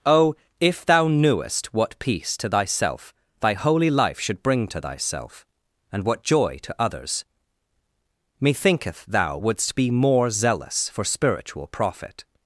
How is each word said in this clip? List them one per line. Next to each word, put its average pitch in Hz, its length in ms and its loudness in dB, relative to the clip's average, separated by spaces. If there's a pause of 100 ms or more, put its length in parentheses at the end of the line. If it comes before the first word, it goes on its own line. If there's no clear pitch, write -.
Oh, 156 300 6 (240)
if 170 260 0
thou 165 220 6
knewest 147 640 0
what - 260 -2
peace - 380 -4
to 107 120 -6
thyself 95 640 -2 (260)
thy 110 140 2
holy 160 360 2
life 131 300 0
should - 240 -6
bring 127 240 0
to - 140 -8
thyself, - 640 -10 (460)
and 98 120 -4
what 113 200 -2
joy 98 380 2
to - 160 -10
others, 76 460 -4 (1200)
methinketh 147 640 0
thou 87 320 -2
wouldst 104 400 -4
be 127 160 0
more 123 400 2
zealous 107 580 -2
for 104 160 -6
spiritual 73 640 -4
profit. - 580 -6 (200)